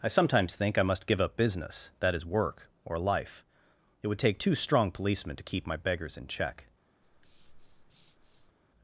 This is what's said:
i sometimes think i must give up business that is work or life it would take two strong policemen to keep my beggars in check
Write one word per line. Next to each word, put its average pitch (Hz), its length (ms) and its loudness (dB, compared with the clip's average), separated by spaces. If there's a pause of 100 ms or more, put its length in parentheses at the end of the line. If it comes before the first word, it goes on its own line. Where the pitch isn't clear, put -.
i 117 40 -2
sometimes 117 480 4
think 101 240 0
i 98 40 4
must 92 220 0
give 98 160 2
up - 160 0
business 95 600 -2
that 92 160 2
is 82 100 -6
work 87 460 -2 (140)
or 85 120 -6
life 90 480 -2 (560)
it 107 60 -4
would 104 100 -2
take 107 200 2
two 190 160 2
strong 117 380 2
policemen 95 440 -4
to - 80 -16
keep - 220 -6
my 82 100 -4
beggars 85 400 -4
in - 120 -14
check - 420 -6 (2250)